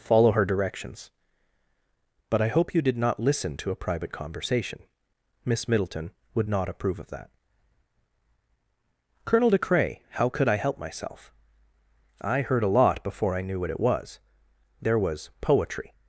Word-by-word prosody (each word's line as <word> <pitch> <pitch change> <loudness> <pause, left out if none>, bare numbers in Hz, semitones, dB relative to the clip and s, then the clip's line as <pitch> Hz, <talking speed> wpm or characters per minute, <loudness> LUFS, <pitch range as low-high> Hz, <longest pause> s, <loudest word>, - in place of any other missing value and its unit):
Follow 115 0 +7
her 105 -1 +3
directions. 95 0 -4 1.2
But 110 -1 +3
I 110 - +3
hope 165 +10 +2
you 170 - +4
did 130 -4 +1
not 120 0 0
listen 125 - 0
to - - -5
a - - -2
private - - -5
conversation. 100 - -3 0.7
Miss 115 -2 -1
Middleton 90 -8 -1 0.2
would 110 -4 0
not 100 -3 -1
approve - - -4
of - - -14
that." - - -12 2.0
"Colonel 230 +1 +5
De 195 - +6
Craye, 180 -5 +1
how 120 +1 +1
could 140 0 +1
I 105 - +5
help 100 - -2
myself? 60 - -10 0.8
I 130 +4 0
heard 130 -4 +1
a 100 -1 +2
lot - - +5
before 90 - -2
I 90 - -2
knew 95 0 -5
what 90 - -3
it - - -6
was. - - 0 0.6
There 115 0 +2
was 80 -7 -3
poetry!" - - +1
110 Hz, 155 wpm, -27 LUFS, 95-130 Hz, 2.0 s, Follow